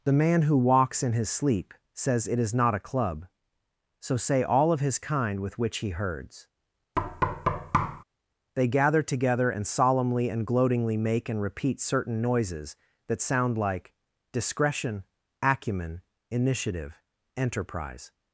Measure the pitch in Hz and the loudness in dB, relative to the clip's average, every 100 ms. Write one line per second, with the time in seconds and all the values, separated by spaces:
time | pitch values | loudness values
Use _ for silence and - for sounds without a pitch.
0 | 143 139 156 170 151 143 123 131 131 - | 4 4 4 4 4 4 6 6 4 0
1 | 131 113 110 - 147 101 - - _ - | 0 0 -2 0 2 0 -2 -18 _ -6
2 | 139 120 110 120 113 120 120 101 - 131 | 0 0 0 0 0 2 2 0 -4 -2
3 | 104 78 90 _ _ _ _ _ _ _ | -2 -4 -12 _ _ _ _ _ _ _
4 | - 127 - 135 120 123 156 156 139 - | -4 -2 0 0 2 2 4 2 0 -2
5 | - 143 113 98 98 - 113 - 107 82 | -4 -2 -2 -2 -4 -2 -4 -2 -6 -4
6 | 101 76 - - - _ _ _ _ - | -4 -6 -10 -20 -20 _ _ _ _ -4
7 | - - - - - - - - - - | -4 -2 -2 -2 -4 -4 -2 -2 -2 -8
8 | - _ _ _ _ - 127 135 143 156 | -20 _ _ _ _ 0 2 4 4 2
9 | 147 131 127 123 123 104 101 - 131 131 | 0 0 2 2 0 0 -4 2 4 4
10 | 123 123 120 113 110 123 127 120 113 110 | 2 0 0 -2 0 2 4 2 2 0
11 | 110 117 - 110 101 - 139 - - 135 | 2 0 -2 -4 -4 -2 -4 -2 -2 -2
12 | 117 113 120 123 98 80 73 - _ _ | 0 -2 0 0 0 -6 -10 -16 _ _
13 | - 113 - 131 127 110 101 92 - _ | -6 -6 0 0 0 0 0 -2 -8 _
14 | _ _ _ 123 - - 147 - 131 104 | _ _ _ -6 -6 -2 -2 -2 -6 -8
15 | - _ _ _ 135 135 - 95 82 85 | -12 _ _ _ 0 0 -2 -4 -6 -10
16 | _ _ _ 120 127 127 113 87 73 - | _ _ _ -2 0 0 -4 -6 -8 -14
17 | _ _ _ - 127 113 87 87 71 62 | _ _ _ -4 -4 -4 -6 -8 -8 -12
18 | - _ _ | -20 _ _